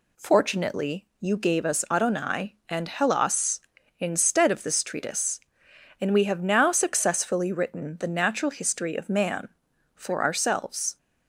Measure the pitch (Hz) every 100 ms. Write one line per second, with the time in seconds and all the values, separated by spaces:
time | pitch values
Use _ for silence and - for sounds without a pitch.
0 | _ _ - 311 - 190 175 - 147 170
1 | _ _ 180 208 185 165 160 151 - 170
2 | 233 202 - 127 196 _ - 165 170 -
3 | 277 165 143 - - - _ _ _ _
4 | 175 165 - - 330 190 165 - - -
5 | - - - - _ _ _ - - -
6 | 196 202 202 175 185 214 302 349 349 -
7 | 185 170 - 180 180 175 - - 147 170
8 | 175 170 185 220 302 - - - 170 -
9 | - 196 190 - - _ _ _ _ _
10 | - 180 147 165 247 185 - - - -
11 | _ _